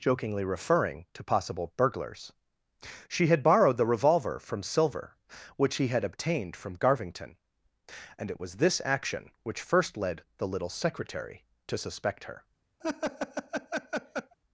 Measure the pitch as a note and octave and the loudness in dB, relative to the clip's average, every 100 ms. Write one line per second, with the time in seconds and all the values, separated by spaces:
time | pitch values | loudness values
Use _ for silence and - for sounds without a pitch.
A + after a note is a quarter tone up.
0 | C3+ B2+ A2+ G#2 F#2+ F2+ - E3 G2+ D2 | 2 0 0 -2 -2 -4 2 2 2 -4
1 | - - - G#2+ - F2 E2+ - B2+ F2+ | -16 -16 0 0 2 -6 -6 2 2 2
2 | B1 - - _ _ _ _ _ - - | -8 -10 -18 _ _ _ _ _ -18 -18
3 | - - E3 E3 C#3+ F#3 E3+ A#2+ A2+ A#2 | -8 0 4 6 6 8 6 6 2 4
4 | C#3+ E3+ G#2 B1 - G#2+ - - D#3+ - | 6 4 2 -6 -6 -6 -2 2 2 0
5 | - _ _ - - - C3+ - C3 B2 | -12 _ _ -20 -18 0 0 2 0 2
6 | G2 - D#3+ E3 F2+ - G2+ F#2 B2+ C3+ | 0 -4 -2 -2 -4 -8 -12 2 4 4
7 | F2+ - - - _ _ _ _ - - | -2 -10 -14 -16 _ _ _ _ -20 -18
8 | - - G#2 - F2+ F#2+ E3 - C3+ C3+ | -18 -8 -8 -6 -8 2 2 2 -2 -2
9 | - - - _ A2+ - - F3+ E3+ A2 | -2 -6 -10 _ -8 -8 2 2 2 -2
10 | F#2 E2+ _ _ G2 F#2 F2 - E3 - | -4 -4 _ _ -4 -2 -4 -2 -4 -4
11 | - D#2+ A1+ - _ _ - A#2 F#2+ - | -8 -8 -10 -14 _ _ -8 -6 -6 -4
12 | G#2 - - - _ _ _ _ D#4+ - | -4 -4 -14 -16 _ _ _ _ -6 -4
13 | D#4 - - - - - - D#4+ - D4+ | -6 -4 -8 -8 -8 -10 -6 -8 -6 -8
14 | - - - _ _ | -6 -10 -10 _ _